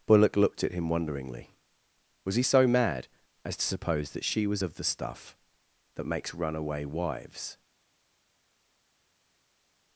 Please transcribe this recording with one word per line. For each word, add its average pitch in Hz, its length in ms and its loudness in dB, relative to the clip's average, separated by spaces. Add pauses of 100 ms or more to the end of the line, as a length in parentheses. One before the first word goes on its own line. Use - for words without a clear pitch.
Bullock 104 300 8
looked - 280 2
at - 100 -2
him 85 160 -2
wonderingly. 69 600 -4 (720)
Was 95 100 -2
he 120 80 2
so 131 260 4
mad 117 400 0 (360)
as - 140 -8
to - 60 -6
suppose 78 500 -2
that - 140 -8
she 107 220 0
was 101 160 -2
of 85 140 -4
the 87 80 -10
stuff - 540 -8 (580)
that 73 100 -6
makes 82 280 -4
runaway 78 520 -4
wives? 71 720 -6 (2500)